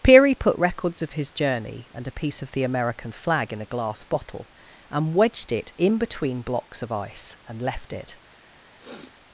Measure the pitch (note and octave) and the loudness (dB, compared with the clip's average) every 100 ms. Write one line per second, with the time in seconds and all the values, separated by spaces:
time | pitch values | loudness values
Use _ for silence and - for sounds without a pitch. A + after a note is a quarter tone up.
0 | C#4 C4 C#4 C4 G3+ - F3 - F3 E3+ | 12 10 10 2 0 2 0 0 -4 -4
1 | D#3+ D#3 C#3 - C#3+ B2 A2 A2 - - | -6 -4 -4 -2 -2 -2 -6 -12 -14 -12
2 | B2 - D3+ - C3+ C#3 B2+ B2+ A#2+ - | -10 -6 -2 -2 -2 -2 0 0 -2 -4
3 | A#2 - - D#3 A2+ G#2+ G#2+ A#2+ A2+ G#2+ | -10 -6 -2 -2 -2 -6 -6 -6 -4 -4
4 | - D3+ - - - - - - - D3 | -2 -4 -4 -14 -14 -20 -20 -20 -8 -4
5 | D#3 E3+ A3+ - - A2+ - - F3+ A3 | 0 2 2 2 -2 -4 -4 0 2 2
6 | A3+ - C#3+ B2 A#2+ B2 - - A2+ G#2+ | -2 -2 -4 -4 -4 -6 -6 -10 -6 -6
7 | G2 - - - - A2+ B2 - - G2 | -4 -2 -2 -4 -14 -6 -6 -6 -10 -10
8 | - - - - - - - - - A#3+ | -10 -14 -20 -20 -20 -20 -20 -20 -18 -18
9 | - - - | -18 -20 -20